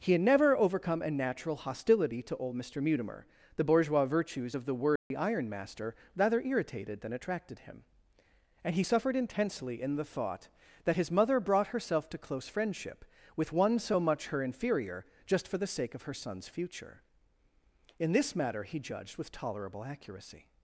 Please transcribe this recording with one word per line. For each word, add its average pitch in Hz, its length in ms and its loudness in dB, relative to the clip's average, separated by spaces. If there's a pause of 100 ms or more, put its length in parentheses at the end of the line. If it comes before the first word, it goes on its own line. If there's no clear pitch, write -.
He 185 120 4
had 170 80 6
never 277 360 6
overcome 175 460 2
a 156 80 -2
natural 135 440 -2
hostility 131 680 2
to - 140 -4
old 127 180 -4
Mister 123 260 -6
Mutimer: 120 460 0 (280)
the 160 80 2
bourgeois 151 420 6
virtues 135 520 -2
of 123 100 -6
the 135 80 -2
worthy 135 440 0
ironmaster 113 760 -4 (220)
rather 220 260 4
irritated 113 600 -4
than 113 100 -6
attracted 151 480 -6
him, - 240 -18 (800)
and 165 140 0
he 190 80 2
suffered 240 320 2
intensely 190 680 -2
in 143 140 0
the 147 80 -4
thought 104 460 -6 (340)
that 165 140 2
his 170 160 0
mother 220 280 4
brought 196 280 2
herself 170 420 -2
to - 80 -8
close - 320 -6
friendship - 560 -4 (320)
with 156 160 0
one 208 260 4
so 190 220 2
much 156 260 2
her 139 160 -2
inferior 127 600 -2 (200)
just - 220 0
for 190 100 -4
the 190 160 -4
sake 123 220 -4
of 123 60 -10
her 143 120 -10
son's 95 360 -10
future. - 520 -10 (960)
In 165 140 0
this 269 240 4
matter 113 280 -2
he 151 160 -6
judged 107 380 -10
with - 140 -8
tolerable 104 540 -8
accuracy. 101 640 -14 (140)